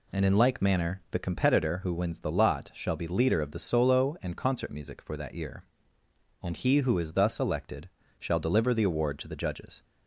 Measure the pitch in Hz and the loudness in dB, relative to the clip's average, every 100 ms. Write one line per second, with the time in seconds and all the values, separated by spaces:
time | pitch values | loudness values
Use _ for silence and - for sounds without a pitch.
0 | _ 95 98 98 127 - 98 92 85 95 | _ 0 4 4 4 4 2 2 0 -4
1 | _ 92 - 87 147 117 78 90 92 85 | _ -4 -2 0 2 2 2 -2 -2 -2
2 | 87 82 78 85 107 71 - - - 80 | -2 -2 -2 2 2 2 -8 -8 -4 -4
3 | 82 92 131 90 73 82 - 120 127 127 | -2 2 2 2 0 -4 0 2 4 4
4 | 135 165 92 - 131 131 - 73 71 65 | 0 -4 -8 -2 -2 -2 -6 -8 -10 -12
5 | - 73 71 85 76 - _ _ _ _ | -8 -6 -6 -6 -8 -10 _ _ _ _
6 | _ _ _ _ 87 85 127 143 127 92 | _ _ _ _ -6 -2 2 2 2 0
7 | 80 87 107 - 127 76 - 71 78 _ | 0 2 2 2 -2 -2 -4 -12 -12 _
8 | _ _ - 85 80 101 120 113 101 78 | _ _ -2 0 2 2 2 2 2 2
9 | 76 71 80 76 80 71 - - _ _ | -2 -2 -8 -4 -4 -4 -12 -18 _ _